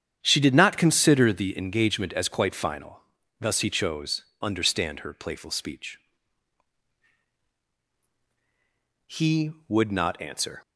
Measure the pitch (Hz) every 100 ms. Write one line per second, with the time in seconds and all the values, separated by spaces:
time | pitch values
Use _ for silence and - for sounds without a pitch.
0 | _ _ - 151 139 131 196 - 170 -
1 | - 135 117 95 95 - 92 107 110 -
2 | 92 - 92 - 98 - 80 73 73 -
3 | _ _ _ _ 113 - 107 - 92 76
4 | 73 - _ _ 107 90 87 - 82 71
5 | 76 73 - 78 80 - - 67 - -
6 | _ _ _ _ _ _ _ _ _ _
7 | _ _ _ _ _ _ _ _ _ _
8 | _ _ _ _ _ _ _ _ _ _
9 | _ - 160 160 156 156 _ 107 107 98
10 | 85 - 76 - - - _